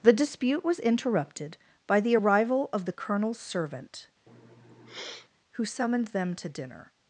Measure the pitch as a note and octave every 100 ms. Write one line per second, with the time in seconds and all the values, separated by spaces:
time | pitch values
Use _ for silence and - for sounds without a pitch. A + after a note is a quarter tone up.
0 | A3 A3 - - B3 C#4+ E4 E4+ A#3 A#3
1 | C4 G3 C#3+ - D3+ - _ _ - G3+
2 | A3+ A#3 G3+ G3+ A3+ C4 C#4 G#3 F3+ -
3 | - G3+ G#3+ A#3 - F#3 D#3 C3 D3 -
4 | - _ - - - - - - - -
5 | - - - _ _ - G#3+ - A#3 A#3+
6 | A3+ F#3+ F3+ F3 E3 D3 C3 E2 - _